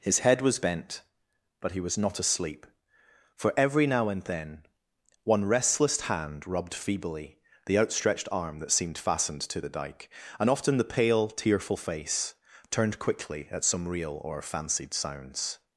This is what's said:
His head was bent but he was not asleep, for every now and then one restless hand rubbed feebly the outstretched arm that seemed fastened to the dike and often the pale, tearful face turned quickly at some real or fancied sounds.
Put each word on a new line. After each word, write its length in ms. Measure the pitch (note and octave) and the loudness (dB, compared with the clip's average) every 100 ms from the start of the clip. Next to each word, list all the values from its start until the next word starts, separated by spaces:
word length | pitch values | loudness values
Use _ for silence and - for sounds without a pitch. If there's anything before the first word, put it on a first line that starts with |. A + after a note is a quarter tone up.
His 180 | G2+ - | 0 4
head 220 | B2 B2+ | 6 6
was 180 | C3 A#2+ | 4 2
bent 460 | F2+ E2+ - - _ _ _ _ _ _ | 0 -2 -8 -14 _ _ _ _ _ _
but 120 | F#2+ | -6
he 60 | F#2+ | -4
was 180 | F2 G#2 | -4 0
not 220 | G#2 - | -2 0
asleep, 460 | F2+ - E2+ D2 - _ _ _ _ _ _ | -2 0 -2 -6 -18 _ _ _ _ _ _
for 180 | _ G#2+ - | _ 2 4
every 280 | C#3 D3 | 4 4
now 240 | D3 B2 A2 | 4 4 2
and 140 | F#2+ | -2
then 400 | - E2+ D#2 D#2+ _ _ _ _ _ _ | -4 -6 -6 -12 _ _ _ _ _ _
one 220 | - G#2+ | 2 4
restless 560 | G2+ A#2+ - - D3 - | 4 4 4 2 2 2
hand 460 | - F2+ D#2 D2 F2+ | 0 -2 -2 -8 -4
rubbed 260 | F2+ F2 | -4 -4
feebly 640 | - - G2+ F2 D#2 D2+ _ _ _ | -6 -4 -2 -4 -8 -10 _ _ _
the 120 | - G2+ | 2 4
outstretched 500 | A2 - G#2+ - - | 4 2 2 0 -2
arm 280 | F#2+ E2 D#2 | -4 -4 -6
that 120 | D#2 | 0
seemed 260 | - F2 D2 | 0 0 -2
fastened 440 | - E2 - D2 | 0 0 -2 -4
to 200 | - F2+ | -6 -6
the 80 | D2 | -6
dike 400 | D2 C#2 - - - - - | -6 -8 -12 -20 -18 -18 0
and 80 | A2 | 2
often 300 | C#3 - C3+ | 2 2 2
the 60 | |
pale, 440 | A2+ - A#2 A2+ G#2+ | 2 2 4 4 2
tearful 480 | - G#2+ G2 - G2 | 0 2 2 2 -4
face 580 | - D#2+ D2 - - - _ - _ | -2 -6 -4 -4 -4 -10 _ -20 _
turned 280 | - A2 G#2 | 0 0 0
quickly 500 | - - - D2+ C#2+ | -2 -2 -6 -10 -8
at 140 | F2 | -2
some 240 | - F2+ F2 | 0 0 -2
real 340 | F2 D#2+ D2 | -4 -4 -6
or 160 | D#2 D2+ | -8 -8
fancied 540 | - D#2 D2+ - C#2+ | -6 -6 -2 -4 -4
sounds. 640 | - D2 C#2+ C2+ C2+ - - _ | -6 -6 -8 -10 -8 -8 -8 _